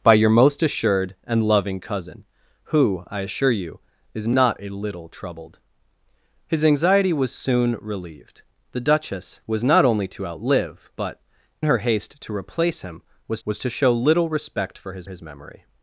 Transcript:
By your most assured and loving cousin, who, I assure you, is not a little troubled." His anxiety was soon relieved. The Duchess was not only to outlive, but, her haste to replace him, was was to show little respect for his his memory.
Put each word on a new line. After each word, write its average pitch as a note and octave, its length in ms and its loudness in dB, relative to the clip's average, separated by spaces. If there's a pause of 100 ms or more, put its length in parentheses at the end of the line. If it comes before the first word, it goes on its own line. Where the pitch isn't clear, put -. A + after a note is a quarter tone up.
By A2+ 120 8
your A2 140 6
most B2 340 6
assured G2 520 0 (100)
and A2+ 180 0
loving G2+ 360 2
cousin, F#2 460 -10 (400)
who, G#2 420 0
I G2+ 140 -6
assure B2+ 300 -2
you, F#2+ 280 -4 (340)
is G#2+ 140 -4
not B2+ 320 2
a G2+ 100 -10
little G2 400 -8
troubled." E2 500 -12 (880)
His D#3 180 0
anxiety F3 480 4
was C3+ 200 0
soon B2 460 0
relieved. F#2 640 -8 (300)
The B2+ 100 -4
Duchess B2 640 -2
was A2 180 -2
not D3+ 220 4
only G#2+ 240 2
to - 160 -8
outlive, F2 680 -2
but, G2 260 -6 (420)
her C#3+ 140 2
haste G#2+ 440 -2
to G#2+ 120 -8
replace E3 480 -2
him, E2+ 200 -12 (260)
was A2+ 160 -4
was G#2+ 140 -4
to B2+ 100 -4
show B2 240 2
little D#3 360 2
respect G#2+ 500 -6
for F#2 140 -10
his F#2 140 -10
his F2+ 140 -12
memory. C#2+ 440 -16 (180)